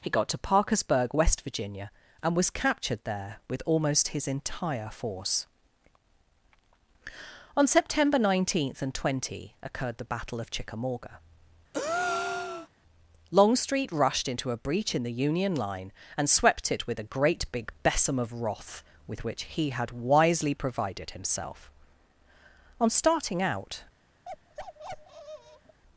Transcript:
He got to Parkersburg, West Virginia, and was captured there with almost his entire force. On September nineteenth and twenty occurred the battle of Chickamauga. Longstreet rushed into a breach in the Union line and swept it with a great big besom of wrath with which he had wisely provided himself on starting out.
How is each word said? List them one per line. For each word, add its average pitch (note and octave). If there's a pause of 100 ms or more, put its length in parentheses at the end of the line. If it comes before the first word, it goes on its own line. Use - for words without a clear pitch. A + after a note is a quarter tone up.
He -
got A2
to -
Parkersburg, F3
West D#3
Virginia, G2+ (320)
and E3+
was F3
captured -
there G2+ (120)
with C3
almost D#3
his -
entire C3+
force. G2+ (2000)
On C#4+
September D4
nineteenth F#3
and C3+
twenty G2+
occurred -
the A#2+
battle A#2
of A2+
Chickamauga. A#2+ (2000)
Longstreet B3
rushed C#3+
into B2+
a A#2
breach E3
in C3
the A#2+
Union D#3+
line G2 (260)
and D3
swept -
it -
with A#2
a G#2+
great D3
big A#2+ (120)
besom -
of A#2+
wrath A#2 (240)
with A#2+
which A#2
he D#3
had B2
wisely D3
provided G#2+
himself - (1080)
on A3+
starting C#4
out. A2 (2250)